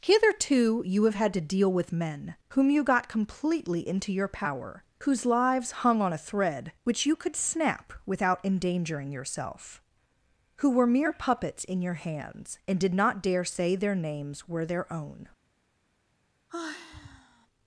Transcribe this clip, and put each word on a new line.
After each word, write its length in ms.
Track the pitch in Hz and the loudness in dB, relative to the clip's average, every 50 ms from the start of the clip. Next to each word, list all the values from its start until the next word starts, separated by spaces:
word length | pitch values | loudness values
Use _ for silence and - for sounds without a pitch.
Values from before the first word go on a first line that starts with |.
| - | 6
"Hitherto 760 | - 392 427 440 427 403 427 - - 285 247 233 226 220 240 - | 6 6 8 8 6 4 2 0 2 4 4 4 4 2 0 -2
you 200 | 180 185 208 214 | 0 2 4 4
have 100 | 220 208 | 4 4
had 180 | 202 220 202 180 | 2 0 0 2
to 60 | 190 | 0
deal 300 | 156 147 190 190 196 190 | -4 0 2 4 4 4
with 200 | 185 180 170 - | 4 2 0 0
men 440 | 175 165 170 160 151 143 139 170 165 _ _ _ | -2 -4 -4 -4 -6 -8 -12 -14 -14 _ _ _
whom 220 | - 262 269 277 | 2 4 4 6
you 120 | 285 302 269 | 4 4 4
got 240 | 277 254 240 - | 4 2 2 2
completely 800 | - - 220 208 - - - - 311 330 311 - 175 175 170 - | -2 -2 -2 -2 -2 -6 -4 -2 0 0 0 -2 -2 -2 -2 -2
into 240 | - 180 190 - - | -2 -4 -2 -2 -2
your 160 | 190 190 196 | -2 -2 -2
power, 560 | 196 - - 196 147 139 127 - 101 - - _ _ _ _ - | -4 -4 -6 -4 -4 -4 -6 -10 -12 -14 -18 _ _ _ _ 0
whose 240 | 285 269 226 - | 0 0 2 2
lives 580 | 240 233 240 247 254 262 262 247 - - - - | 2 2 4 4 2 0 0 -2 -6 -8 2 2
hung 160 | 240 233 220 | 4 4 4
on 100 | 202 180 | 2 0
a 80 | 165 | -2
thread 540 | 156 - - - 202 196 175 147 131 123 160 - _ _ | -4 -8 -6 -2 0 0 0 -2 -4 -12 -14 -16 _ _
which 200 | 240 220 - - | -2 0 0 2
you 120 | 285 320 | 0 0
could 180 | - - 359 302 | 0 -2 -6 -4
snap 560 | - - - - 330 311 240 - - - - - - - | -2 -4 -2 -2 0 0 0 0 -2 -10 -18 -20 -14 -6
without 340 | - 190 - 196 185 180 - | -6 -4 0 2 0 0 0
endangering 680 | - 190 190 180 180 180 175 180 170 160 160 143 139 139 | 0 0 0 0 0 0 0 -2 -2 -4 -4 -6 -6 -8
yourself, 680 | 143 127 135 - - - 135 - - - - - - - _ _ _ _ _ _ _ _ _ _ _ _ _ _ _ | -8 -8 -8 -8 -8 -8 -8 -8 -10 -12 -18 -20 -20 -20 _ _ _ _ _ _ _ _ _ _ _ _ _ _ _
who 120 | - - 277 | 0 2 4
were 180 | 240 247 247 | 4 4 4
mere 240 | 240 240 269 302 302 | 4 4 4 2 0
puppets 540 | 311 - - - 240 - 185 160 - - - | -2 -2 0 0 0 0 -2 -8 -8 -10 -8
in 160 | - 185 185 | -4 -4 -2
your 140 | 180 180 175 | -2 -2 -4
hands, 640 | 151 - 170 156 147 - - - - - - - - _ | -6 -6 -8 -8 -8 -10 -12 -14 -16 -16 -16 -18 -12 _
and 140 | - 196 175 | -2 0 2
did 140 | 185 190 175 | 2 2 4
not 280 | 190 202 240 - 196 | 4 2 2 2 0
dare 220 | - 190 180 180 175 | 0 0 0 2 0
say 320 | - - - 175 175 190 | -2 -2 -2 0 0 0
their 200 | 185 208 202 202 | 0 0 -2 0
names 520 | 185 160 156 151 147 143 143 143 - - | -2 -2 -4 -6 -6 -8 -8 -10 -12 -10
were 160 | - 170 165 165 | -6 -4 -4 -2
their 280 | 160 175 175 - - | -2 -2 -4 -4 -4
own. 360 | 165 165 151 143 131 - - - _ _ _ _ _ _ _ _ _ _ _ _ _ _ _ _ _ _ _ _ _ _ _ _ - 339 330 311 277 349 339 320 311 - - - - - - _ _ _ _ _ _ _ _ | -8 -8 -8 -10 -14 -16 -18 -20 _ _ _ _ _ _ _ _ _ _ _ _ _ _ _ _ _ _ _ _ _ _ _ _ -10 -8 -8 -8 -10 -12 -16 -18 -20 -18 -18 -20 -20 -20 -20 _ _ _ _ _ _ _ _